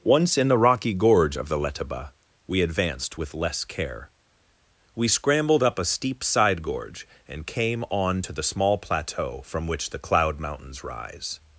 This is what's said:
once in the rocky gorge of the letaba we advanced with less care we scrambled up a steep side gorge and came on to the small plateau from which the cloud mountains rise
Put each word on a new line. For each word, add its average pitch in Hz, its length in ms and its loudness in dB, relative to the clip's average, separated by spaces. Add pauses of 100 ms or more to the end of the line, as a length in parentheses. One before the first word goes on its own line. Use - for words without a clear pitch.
once 156 320 4
in 135 120 2
the 131 100 6
rocky 120 380 4
gorge 92 420 6
of 64 140 -6
the 78 80 0
letaba 67 560 -6 (340)
we 92 140 0
advanced 82 580 -2
with 80 160 -6
less 82 320 -4
care 64 460 -8 (840)
we 117 140 0
scrambled 151 540 4
up 120 160 2
a 87 80 -2
steep - 360 -4
side 101 380 2
gorge 62 480 -8 (180)
and 73 200 -12
came 117 420 -2
on 92 340 0
to - 100 -10
the - 100 -6
small 98 340 2
plateau 76 680 -4
from 82 240 -6
which 80 220 -4
the - 140 -12
cloud 80 320 2
mountains 71 460 -10
rise 58 560 -12 (200)